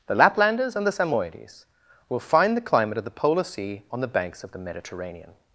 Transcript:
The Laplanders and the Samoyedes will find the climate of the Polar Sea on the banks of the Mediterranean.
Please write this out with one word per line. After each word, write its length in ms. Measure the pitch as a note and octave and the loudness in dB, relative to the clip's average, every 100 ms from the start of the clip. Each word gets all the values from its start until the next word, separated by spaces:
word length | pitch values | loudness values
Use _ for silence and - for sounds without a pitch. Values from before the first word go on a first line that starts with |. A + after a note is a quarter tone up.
| - | -2
The 80 | |
Laplanders 600 | G#2 F3 G#3 G#3 A3+ C4 | 6 6 8 2 2 -4
and 100 | G#3+ | -2
the 60 | G3+ | -2
Samoyedes 760 | - E3+ A#2+ E2+ D#2+ A1+ - _ _ _ _ _ | 0 0 0 -2 -10 -20 -20 _ _ _ _ _
will 140 | B2 | -6
find 360 | - D#3+ G3 A#3 | 2 4 4 0
the 40 | |
climate 360 | A#3 B2 G#2+ A2 | 2 2 2 -4
of 80 | |
the 60 | F#2+ | -8
Polar 320 | - D3 E3+ | -2 0 0
Sea 400 | F3 - G2+ G2+ _ | -2 -8 -8 -10 _
on 80 | A#2+ | -8
the 80 | B2+ | -2
banks 360 | G2+ F2+ - | -2 -2 -10
of 100 | F#2+ | -14
the 60 | F#2+ | -12
Mediterranean. 720 | F2+ E2+ - F2+ F2+ F2 D#2+ F#2 _ | -10 -12 -12 -10 -10 -12 -18 -20 _